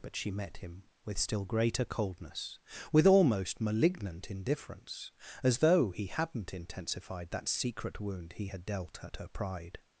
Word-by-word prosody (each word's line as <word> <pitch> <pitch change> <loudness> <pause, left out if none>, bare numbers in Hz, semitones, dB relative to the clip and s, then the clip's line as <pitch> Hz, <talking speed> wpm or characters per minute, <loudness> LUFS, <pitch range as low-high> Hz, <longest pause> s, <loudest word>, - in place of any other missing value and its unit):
But - - -12
she 105 - -2
met 100 +1 -6
him 90 +1 -13 0.2
with 105 -2 -7
still 100 +1 +1
greater 115 +4 +2
coldness, 100 -7 -5 0.3
with 155 +4 +8
almost 135 - +6
malignant 110 - +1
indifference; 110 +9 -5 0.3
as 130 -2 +5
though 155 - +6
he 100 +3 -5
hadn't 135 - -4
intensified 85 0 -7
that - - -5
secret 120 -2 -1
wound 95 -5 -7
he 105 - -6
had 95 -3 -10
dealt 95 -3 -6
at - - -11
her - - -10
pride.... 90 -4 -7
100 Hz, 155 wpm, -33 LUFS, 95-120 Hz, 0.3 s, with